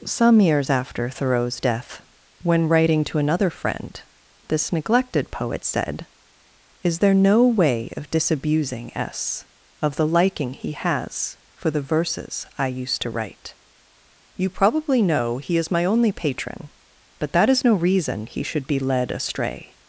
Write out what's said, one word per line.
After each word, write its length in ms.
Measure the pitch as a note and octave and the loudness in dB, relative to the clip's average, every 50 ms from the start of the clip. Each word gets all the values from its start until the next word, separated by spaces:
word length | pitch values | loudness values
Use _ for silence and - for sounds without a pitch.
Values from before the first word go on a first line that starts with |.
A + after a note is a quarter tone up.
| - | -4
Some 380 | - - - A#3 A#3+ A#3 A3 | -4 0 4 6 6 8 8
years 300 | G3+ E3+ D3+ D3 C#3 C3+ | 6 6 4 2 2 2
after 400 | C#3 B2+ B2+ - - - A#2+ B2 | 0 0 0 -4 -6 -6 -6 -4
Thoreau's 480 | B2+ - C#3+ C3 B2+ A#2+ A#2+ B2 - - | -4 -2 0 0 2 2 0 -2 -4 -2
death, 420 | - B2+ A2+ A#2+ - - - - - _ _ _ _ _ _ _ | 0 0 0 0 -6 -10 -16 -18 -18 _ _ _ _ _ _ _
when 260 | F3+ E3+ E3+ E3 E3 | 0 2 2 2 4
writing 360 | D3+ E3 D#3+ D#3+ D#3+ D#3+ D#3 D3+ | 4 4 4 4 4 2 2 0
to 160 | - - D3+ | 0 0 0
another 320 | D3 D3 D#3+ F3+ G3+ E3+ | 0 2 2 2 0 -2
friend, 500 | - - - A2 - - - F2 - - - _ _ _ _ _ _ _ _ | -2 -2 -4 -4 -4 -4 -10 -12 -14 -16 -20 _ _ _ _ _ _ _ _
this 240 | - D#3 D3+ - - | -4 -2 -2 -2 -2
neglected 580 | - D#3+ D3 - A3+ B3 C4 - - D3+ - - | -2 -4 0 2 0 0 0 0 -2 -2 -2 -2
poet 360 | - - B2 A#2 - - - | -6 -6 -4 -4 -4 -4 -4
said: 420 | - - G#2 - - D3+ D#3 F3 _ _ _ _ _ _ _ _ _ _ _ _ _ _ _ - | -4 -2 -2 -4 -4 -6 -8 -10 _ _ _ _ _ _ _ _ _ _ _ _ _ _ _ -2
"Is 160 | E3+ E3 E3+ | -2 0 2
there 140 | G3+ G3 G3 | 2 4 6
no 320 | G3 F#3+ G3 G3+ A#3 B3 | 6 6 6 6 6 4
way 460 | B3 A#3 G#3+ F3 C#3+ B2 A2+ A2+ - - | 4 4 4 2 2 2 0 -4 -6 -8
of 120 | - D3 - | -10 -8 -2
disabusing 880 | - D#3+ - - D#3+ C#3 - D3+ D#3 D#3 D3 C3 B2+ A#2 A#2+ A#2 - | -2 0 0 0 -2 -2 0 0 0 0 0 -2 -6 -8 -10 -8 -6
S. 480 | B2 A#2+ - - - - - - - - _ _ _ _ _ _ _ | -6 -6 -6 -6 -8 -8 -6 -8 -10 -12 _ _ _ _ _ _ _
of 160 | - D3+ C3+ | -2 -2 0
the 100 | - D#3 | 0 0
liking 460 | D#3 E3 E3+ F3+ F#3+ - - C#3+ B2 C3 | 2 4 2 2 2 0 -2 -6 -6 -6
he 180 | - - D#3 | -6 -8 -8
has 640 | D3 - - F3+ D3+ B2+ - - - - - - - _ _ _ _ | -8 -4 -2 -2 -2 -2 -4 -6 -8 -8 -8 -8 -10 _ _ _ _
for 160 | - - D#3+ | -4 -4 -2
the 120 | C#3+ C#3 | -2 -2
verses 640 | C#3 C3+ D#3+ D#3+ F3 - - - - - - - - - - | -2 0 0 0 0 -2 -6 -8 -8 -10 -10 -12 -12 -12 -6
I 100 | - C#3 | -4 -4
used 340 | C3 B2+ B2+ B2+ B2+ - - | -4 -2 -6 -6 -6 -6 -6
to 80 | - A#2+ | -6 -6
write? 460 | A#2 A#2 A2 G2 - _ _ - - _ _ _ _ _ _ _ _ _ _ _ _ _ _ _ _ | -4 -4 -6 -6 -10 _ _ -20 -20 _ _ _ _ _ _ _ _ _ _ _ _ _ _ _ _
You 120 | - F#3 F#3 | -4 -4 -4
probably 520 | - - F#3+ A3 C#4 D#4 D4+ - C4 B3 | 0 2 0 2 2 0 0 2 2 2
know 360 | G#3+ F3 D#3 C3 A#2+ A#2+ A#2 | 4 2 2 2 0 -2 -4
he 200 | C3+ C#3 - E3+ | -4 -2 -2 0
is 120 | E3 D#3+ - | 0 0 0
my 140 | F3+ E3+ F3 | -2 0 0
only 300 | F#3 G#3+ A#3+ A#3 A3 F#3+ | 2 2 2 2 2 0
patron, 560 | - - D3 B2+ - - - - - - C#3+ _ _ _ _ _ _ _ _ _ _ | 0 -4 -4 -4 -4 -8 -10 -10 -12 -14 -16 _ _ _ _ _ _ _ _ _ _
but 140 | D#3 C#3+ - | -6 0 2
that 160 | E3+ G3 A#3 | 4 4 4
is 160 | C4+ - - | 2 4 4
no 80 | A#3+ A3 | 4 4
reason 520 | F3 E3 F3+ F#3+ F#3+ D3+ - - G#2+ G#2+ | 4 4 2 2 2 0 0 -4 -4 -6
he 160 | A#2 - - | -6 -6 -6
should 260 | - - - D3+ C3+ | -6 -4 -4 -6 -2
be 120 | - C#3+ C3+ | -2 -2 0
led 320 | C3+ C3 C3 B2+ B2+ B2 | 0 0 0 0 0 -2
astray. 640 | - - - - - - B2 - - - - - - _ _ | -4 -6 -6 -6 -4 -4 -4 -4 -6 -8 -14 -20 -20 _ _